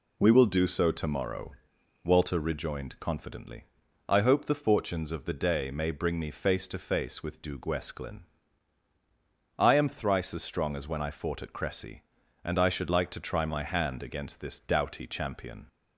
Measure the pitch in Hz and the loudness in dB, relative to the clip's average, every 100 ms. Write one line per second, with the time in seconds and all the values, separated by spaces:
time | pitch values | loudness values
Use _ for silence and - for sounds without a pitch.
0 | _ _ 104 120 117 90 90 - 85 80 | _ _ 8 10 8 6 2 4 2 2
1 | 80 71 60 52 52 - _ _ _ _ | -2 -2 -4 -6 -10 -16 _ _ _ _
2 | 82 90 - 87 78 76 80 73 67 - | 4 4 4 0 0 -2 -4 -4 -8 -6
3 | - 73 - 58 50 57 - _ _ _ | -4 -4 -6 -12 -12 -16 -16 _ _ _
4 | - 101 110 143 - 143 - 104 - 85 | 2 4 4 2 2 -2 4 2 2 -4
5 | 78 78 87 71 87 80 67 71 80 73 | -4 -4 -4 -2 0 0 -2 -4 -4 0
6 | 85 85 78 - 98 92 - 90 - 90 | -2 0 -4 -2 0 0 -2 -8 -2 -2
7 | 65 - 78 - 73 67 82 73 - - | -2 -6 -8 -8 -10 -6 -4 -4 -4 -8
8 | 62 53 - _ _ _ _ _ _ _ | -10 -12 -18 _ _ _ _ _ _ _
9 | _ _ _ _ _ - 113 143 143 - | _ _ _ _ _ 2 4 6 2 0
10 | 104 95 90 82 - - 78 71 71 78 | 0 2 0 -4 -4 -2 -2 -4 -6 -4
11 | 73 - 80 71 - - 78 - 55 55 | -4 -4 -6 -6 -10 -6 -4 -4 -6 -14
12 | _ _ _ _ - 90 90 - 82 87 | _ _ _ _ -2 2 2 2 0 0
13 | 92 87 - 85 78 76 73 87 76 64 | 0 -6 -4 -2 -2 -4 -4 -2 -2 -4
14 | 65 73 71 - 71 - - 80 71 - | -8 -8 -8 -8 -8 -8 0 0 0 -6
15 | 64 - 71 64 64 53 - _ _ | -10 -6 -6 -6 -12 -14 -18 _ _